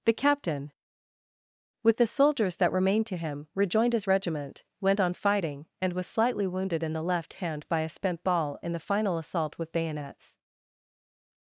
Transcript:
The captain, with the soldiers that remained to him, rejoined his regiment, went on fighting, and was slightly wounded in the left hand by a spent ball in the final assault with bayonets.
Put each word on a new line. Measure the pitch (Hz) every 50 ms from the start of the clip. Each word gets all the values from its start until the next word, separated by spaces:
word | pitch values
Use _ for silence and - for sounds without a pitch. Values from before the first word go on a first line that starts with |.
| _
The | 226 226
captain, | - - 285 285 285 - 175 151 139 139 147 _ _ _ _ _ _ _ _ _ _ _ _ _ _ _ _ _ _ _ _ _ _ -
with | 226 220
the | - 240
soldiers | 226 - - 277 302 285 - 214 185 -
that | - 190 175
remained | - 185 185 190 202 220 214
to | - 190
him, | 170 170 156 147 143 151 _ _
rejoined | 190 202 180 - 220 233 240
his | 226 220 -
regiment, | 196 190 196 - 175 160 151 143 139 - - _ _ _ _
went | 196 190 196 202
on | 190 175 175
fighting, | - - 202 208 208 185 151 143 139 151 _ _ _
and | 185 180 175
was | 180 175
slightly | - - 220 220 254 - - 196
wounded | 185 180 185 190 165 175 156 165
in | 156 160
the | 160
left | 160 180 180 170 165 _ -
hand | - 196 165 156 151 -
by | _ 175 160
a | 160 160
spent | - - - 185 175 - _
ball | 185 180 170 156 147 143 -
in | - 170 170
the | 165
final | - - 202 214 214 202 175
assault | 165 160 - - 175 156 151 -
with | - 165 - -
bayonets. | 165 165 160 151 151 143 139 - - - - - _ _ _ _ _ _ _ _ _ _ _ _ _ _ _ _ _ _ _ _ _